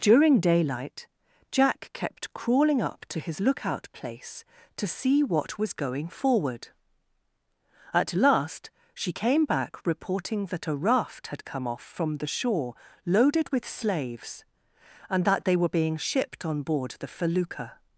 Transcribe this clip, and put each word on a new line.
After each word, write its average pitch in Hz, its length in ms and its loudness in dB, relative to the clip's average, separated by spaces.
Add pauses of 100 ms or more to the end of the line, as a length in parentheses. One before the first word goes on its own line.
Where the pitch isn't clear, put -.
During 277 380 8
daylight 160 680 0 (440)
Jack - 420 0
kept - 400 -8
crawling 277 480 2
up - 280 -4
to 165 100 -4
his 156 200 -6
lookout 196 540 -2
place - 500 -12 (320)
to 208 120 -4
see 277 340 2
what 185 380 0
was 208 180 -4
going 143 320 -4
forward. 165 600 0 (1200)
At 170 200 0
last 175 560 2 (260)
she - 160 -4
came 262 320 2
back 147 420 -2
reporting 190 680 -2
that 165 180 -6
a 151 60 0
raft 208 520 0
had - 160 -10
come 131 240 -6
off 120 160 -6
from 156 320 -4
the 147 160 -6
shore 156 440 -2 (300)
loaded 262 460 2
with 254 160 -2
slaves, 143 760 -6 (640)
and 185 160 0
that 196 180 2
they 180 140 2
were 170 180 0
being 160 220 2
shipped - 480 -4
on 151 180 -2
board 139 360 -2
the 139 80 -8
felucca. 170 720 -4 (180)